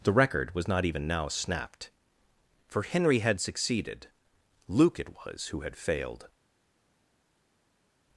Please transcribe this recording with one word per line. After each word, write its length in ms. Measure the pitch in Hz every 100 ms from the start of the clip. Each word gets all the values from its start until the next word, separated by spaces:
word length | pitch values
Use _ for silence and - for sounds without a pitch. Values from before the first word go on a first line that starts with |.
The 80 | -
record 440 | 104 135 73 62
was 120 | 87 87
not 160 | 92
even 240 | 90 76 73
now 200 | 82 73
snapped 640 | - - - 113 - - _ _ _ _ _ _ _ _
for 160 | 107
Henry 360 | - 175 170 123
had 220 | 113 98
succeeded, 680 | - - - 117 - 55 - _ _ _ _ _ -
Luke 280 | 98 165 -
it 120 | -
was 380 | - - - -
who 140 | 80
had 140 | 73
failed. 540 | - - 73 64 60 - _ _ _ _ _ _ _ _ _ _ _ _ _ _ _ _ _ _